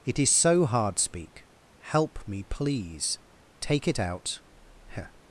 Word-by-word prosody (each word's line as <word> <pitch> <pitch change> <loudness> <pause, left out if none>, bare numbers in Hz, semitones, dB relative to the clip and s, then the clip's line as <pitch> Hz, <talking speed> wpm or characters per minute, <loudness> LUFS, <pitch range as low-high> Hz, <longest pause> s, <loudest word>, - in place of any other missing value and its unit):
It 125 -3 -4
is 140 -4 +4
so 170 - +7
hard 110 - -1
speak. 85 -2 -2 0.3
Help 155 -4 -2
me, 100 -1 -8
please. 100 - -4 0.4
Take 145 +2 -2
it 160 -7 0
out.' 90 -4 -5
115 Hz, 125 wpm, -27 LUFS, 90-145 Hz, 0.4 s, so